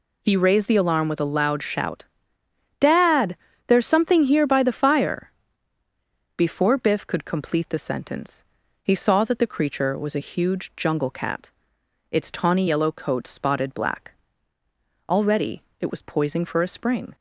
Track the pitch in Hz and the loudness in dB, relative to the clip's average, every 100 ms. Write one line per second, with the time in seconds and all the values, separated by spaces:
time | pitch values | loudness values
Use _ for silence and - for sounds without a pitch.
0 | _ _ - 196 185 208 202 214 175 160 | _ _ 0 2 4 2 2 2 2 0
1 | 156 151 147 147 147 147 - - 82 - | 0 -2 -2 0 0 -2 -6 -4 -4 -6
2 | - _ _ _ _ _ _ _ 285 339 | -18 _ _ _ _ _ _ _ 4 6
3 | 349 302 190 175 _ _ - 240 - 320 | 4 2 0 -4 _ _ 2 2 4 2
4 | 330 349 269 302 294 269 247 - 277 302 | 4 2 4 2 4 2 2 2 2 2
5 | 175 - - _ _ _ _ _ _ _ | 0 -4 -12 _ _ _ _ _ _ _
6 | _ _ _ - 170 - 190 269 214 202 | _ _ _ -4 -2 2 2 2 0 -2
7 | - 165 - 156 - 165 170 156 - 139 | -2 -6 -4 -8 -2 -4 -2 -6 -4 -8
8 | 147 - - - _ _ _ _ - 190 | -6 -10 -10 -20 _ _ _ _ -2 0
9 | - 190 220 240 233 - 147 - 135 143 | 2 2 2 0 -2 -2 -4 -2 -2 -2
10 | 151 143 - - 180 190 - - 160 160 | -4 -6 -6 -4 -2 -2 -8 -4 -2 0
11 | 135 - 110 - - _ _ _ _ _ | -4 -4 -6 -8 -12 _ _ _ _ _
12 | _ 156 - - 170 185 185 151 156 - | _ -4 -4 -2 0 2 2 0 0 -2
13 | - 127 - - 139 139 135 113 98 - | -4 -4 -4 -4 -2 -2 -4 -4 -6 -6
14 | - _ _ _ _ _ _ _ _ _ | -14 _ _ _ _ _ _ _ _ _
15 | - 190 208 208 113 - _ _ 165 - | -2 0 2 0 -2 -8 _ _ -8 -8
16 | - 156 147 170 175 165 180 - 240 240 | -6 -2 -2 -2 -2 -2 -2 -4 -4 -4
17 | 110 - | -6 -14